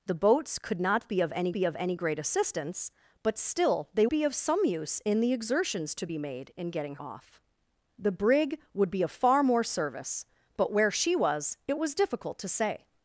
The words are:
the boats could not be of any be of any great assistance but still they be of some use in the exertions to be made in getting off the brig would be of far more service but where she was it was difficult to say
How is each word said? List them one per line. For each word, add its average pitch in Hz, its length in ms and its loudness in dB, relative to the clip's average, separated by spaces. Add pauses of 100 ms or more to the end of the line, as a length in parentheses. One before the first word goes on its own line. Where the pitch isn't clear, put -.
the 180 80 -2
boats 220 440 4
could - 200 -6
not 196 280 0
be 185 140 0
of 160 120 0
any 180 180 0
be 185 140 0
of 160 120 0
any 180 180 -2
great 160 240 -2
assistance - 720 -4 (300)
but 220 160 0
still 208 560 2
they 214 140 6
be 302 140 0
of 294 120 0
some 359 300 0
use 160 400 -2
in 214 160 2
the 240 120 2
exertions 226 600 -2
to 180 120 -6
be 165 140 -6
made 143 380 -8
in 175 140 -6
getting 147 320 -6
off - 400 -14 (560)
the 196 140 0
brig 269 480 2 (140)
would 190 180 0
be 190 100 -2
of 165 100 0
far 269 320 4
more 240 200 4
service 135 600 -4 (320)
but 190 140 2
where 208 200 2
she - 240 0
was 151 420 0 (100)
it 277 100 0
was 294 180 -2
difficult - 440 -2
to - 80 -8
say 208 380 -2 (180)